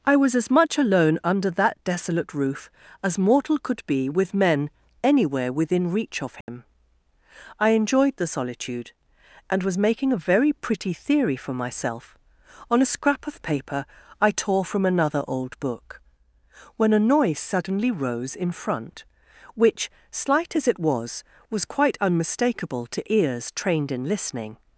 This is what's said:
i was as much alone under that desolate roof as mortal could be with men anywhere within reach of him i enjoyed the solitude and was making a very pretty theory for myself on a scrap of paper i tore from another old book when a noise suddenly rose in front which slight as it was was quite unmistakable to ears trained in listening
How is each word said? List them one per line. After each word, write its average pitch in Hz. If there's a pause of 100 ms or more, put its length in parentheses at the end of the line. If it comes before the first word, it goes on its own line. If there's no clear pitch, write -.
i 277
was 277
as 247
much 302
alone 175
under 190
that 196
desolate 170
roof 135 (320)
as 185
mortal 269
could -
be 135
with 180
men 160 (320)
anywhere 139
within 170
reach 208
of 127
him 120 (960)
i 220
enjoyed 262
the 175
solitude 123 (560)
and 190
was 185
making 226
a 180
very 254
pretty -
theory 269
for -
myself 123 (540)
on 240
a 262
scrap -
of -
paper 139 (360)
i 214
tore 190
from 196
another 165
old 131
book - (760)
when 220
a 214
noise 226
suddenly 196
rose 131
in 180
front - (520)
which - (200)
slight 311
as 285
it -
was 131 (260)
was 214
quite 285
unmistakable 170
to -
ears 135
trained 156
in 127
listening 120 (200)